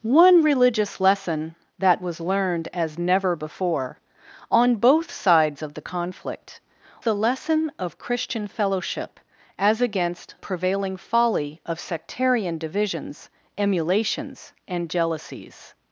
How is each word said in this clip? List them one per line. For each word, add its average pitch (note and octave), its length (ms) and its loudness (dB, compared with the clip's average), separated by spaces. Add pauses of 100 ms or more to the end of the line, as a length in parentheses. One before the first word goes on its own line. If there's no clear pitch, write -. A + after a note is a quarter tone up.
One E4+ 380 6
religious B3 580 2
lesson E3 540 0 (240)
that F#3 240 2
was F3 180 -6
learned F3 540 -2
as D#3+ 240 -2
never F3+ 380 0
before, D#3 640 -4 (500)
on A#3+ 280 2
both C#4 340 4
sides D#3 500 2
of D3+ 140 -8
the D#3 60 -8
conflict, - 800 -8 (420)
the A3 140 0
lesson C4 640 -2
of F3+ 220 -6
Christian A3 480 -6
fellowship F#3+ 720 -4 (400)
as G#3 220 2
against F#3 540 -2
prevailing F#3+ 600 -2
folly F#3 680 0
of E3 160 -6
sectarian G3+ 760 -2
divisions, E3+ 720 -4 (280)
emulations, F#3+ 960 -2 (160)
and F3 220 -4
jealousies. D#3+ 880 -6 (160)